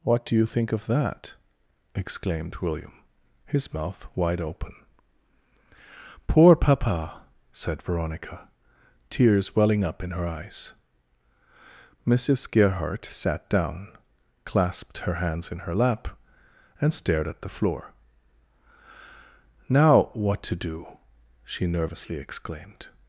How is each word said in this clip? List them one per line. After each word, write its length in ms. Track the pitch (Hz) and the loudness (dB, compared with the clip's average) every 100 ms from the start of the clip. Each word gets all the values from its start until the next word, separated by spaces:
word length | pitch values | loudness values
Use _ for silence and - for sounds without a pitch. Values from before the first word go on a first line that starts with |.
"What 220 | - 117 | 0 -2
do 100 | - | 2
you 120 | 113 110 | 2 2
think 240 | 120 117 | 0 -2
of 160 | 107 - | -4 0
that?" 480 | 131 127 - - - _ _ _ _ _ | 0 0 -6 -16 -20 _ _ _ _ _
exclaimed 600 | - - - 98 82 82 | -8 -8 -6 -4 -4 -6
William, 480 | - 87 78 - - _ _ _ _ | -6 -4 -4 -8 -20 _ _ _ _
his 260 | - 143 - | -4 -4 -2
mouth 360 | 80 80 - - | -6 -6 -8 -10
wide 260 | - 87 87 | -2 0 0
open. 300 | 78 82 - - _ _ _ _ _ _ _ _ _ - - - - - | -2 -6 -10 -12 _ _ _ _ _ _ _ _ _ -20 -20 -20 -20 -12
"Poor 300 | - 151 170 | 2 8 10
papa!" 680 | 170 - 139 120 85 78 - - _ _ | 8 6 4 2 -2 -4 -12 -20 _ _
said 300 | - - 78 | -8 -6 -4
Veronica, 680 | - 85 80 80 - 82 - _ _ _ _ _ _ | -4 -2 -2 -6 -12 -16 -20 _ _ _ _ _ _
tears 440 | - 120 101 - | 4 6 6 2
welling 280 | - 107 104 | 2 4 4
up 200 | 90 - | 0 -4
in 100 | 87 | -8
her 140 | 87 87 | -4 -4
eyes. 460 | 78 101 - - - _ _ _ _ _ _ _ _ - - - _ - | -6 -8 -8 -8 -18 _ _ _ _ _ _ _ _ -20 -20 -20 _ 0
Missus 400 | 123 - 135 - | 2 2 0 2
Gerhardt 580 | 113 101 92 80 92 | 4 4 2 -4 -6
sat 460 | - - 92 76 _ | -8 -4 -4 -4 _
down, 420 | 98 80 78 101 - _ _ _ _ - | 0 0 -6 -14 -20 _ _ _ _ -2
clasped 540 | 104 90 - - - | 0 0 -4 -12 -8
her 160 | - 85 | -6 -2
hands 360 | 85 80 - | -2 -4 -8
in 80 | 87 | -10
her 140 | 87 | -4
lap, 340 | 90 123 107 - - _ _ _ _ _ _ | 0 0 -2 -8 -14 _ _ _ _ _ _
and 140 | 151 | -2
stared 340 | - - 78 76 | 0 0 -2 -2
at 140 | - | -8
the 120 | - | -14
floor. 380 | - 98 73 - _ _ _ _ _ _ _ _ _ - - - - - _ _ _ - | -4 -2 -2 -12 _ _ _ _ _ _ _ _ _ -20 -20 -20 -20 -20 _ _ _ 0
"Now, 360 | 135 156 120 - | 4 6 6 4
what 280 | - 104 98 | -2 -2 -2
to 120 | - 87 | -4 -6
do?" 400 | 85 80 - - _ _ _ _ | -6 -8 -12 -20 _ _ _ _
she 220 | - - 90 | -16 -4 -2
nervously 500 | 85 80 80 - 78 | 0 -2 -6 -8 -10
exclaimed. 720 | 67 - - 78 98 - - _ | -8 -12 -10 -12 -14 -20 -20 _